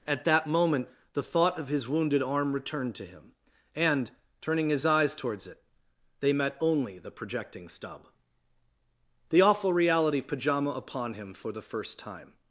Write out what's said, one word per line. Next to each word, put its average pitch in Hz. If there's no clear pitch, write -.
At 143
that 160
moment 156
the 143
thought 170
of 143
his 131
wounded 143
arm 143
returned 131
to 98
him, 87
and, 147
turning 160
his 143
eyes 156
towards 107
it, 87
they 143
met 139
only 139
the 87
projecting 107
stub. -
The 170
awful 196
reality 165
pajama 143
upon 120
him 101
for -
the 104
first -
time. 87